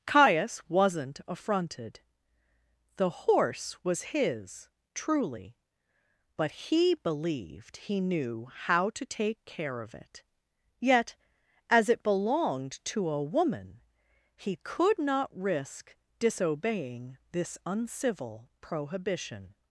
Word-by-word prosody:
Caius 260 - +6
wasn't 165 -7 +2
affronted. 175 - -4 1.0
The 190 -2 +3
horse 425 - +1
was 180 -2 0
his, 315 - -2 0.2
truly, 310 -3 -2 0.8
but - - -1
he 345 +2 +3
believed 155 - -5
he 200 -2 -3
knew 130 -11 -2
how 175 +8 +2
to 280 - -7
take 220 -2 -3
care 140 -8 -6
of 110 0 -14
it, 475 0 -18 0.6
yet, 245 -2 +5 0.5
as 230 -2 +8
it 235 - +3
belonged 205 - 0
to 200 -6 -1
a 145 -2 -1
woman, 145 - -1 0.5
he 195 -4 -5
could 375 +4 +3
not 275 -3 +1
risk 185 - -4 0.2
disobeying 155 - -1
this 175 -2 -4
uncivil 175 - -4
prohibition. 155 - -6
185 Hz, 105 wpm, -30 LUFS, 145-235 Hz, 1.0 s, as